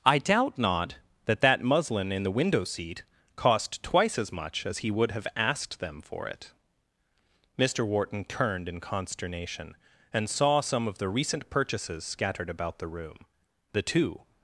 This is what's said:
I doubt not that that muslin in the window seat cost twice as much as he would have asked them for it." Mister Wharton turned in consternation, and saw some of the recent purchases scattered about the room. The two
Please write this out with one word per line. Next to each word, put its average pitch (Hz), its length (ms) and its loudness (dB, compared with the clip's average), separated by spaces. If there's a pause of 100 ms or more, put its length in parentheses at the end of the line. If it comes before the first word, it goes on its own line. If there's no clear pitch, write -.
I 143 120 6
doubt 214 400 2
not 90 380 2 (300)
that 110 160 2
that 131 200 6
muslin 123 500 2
in 98 120 0
the 95 80 2
window 131 320 2
seat 85 400 -8 (320)
cost - 500 2
twice 208 340 4
as 107 140 -2
much 80 340 -6
as 95 120 -4
he 113 120 -2
would 107 220 2
have 104 240 -6
asked 113 460 -2
them 78 180 -8
for - 260 -10
it." - 260 -12 (1040)
Mister 127 260 2
Wharton 104 400 0
turned 92 460 -2
in 87 100 -8
consternation, 87 960 -6 (380)
and 107 160 0
saw 147 320 4
some 117 260 0
of 98 120 -6
the 98 100 0
recent 143 400 -2
purchases 101 560 -4
scattered 92 440 -4
about 82 280 -6
the 85 100 -8
room. 80 300 -10 (560)
The 104 80 2
two 139 400 0 (220)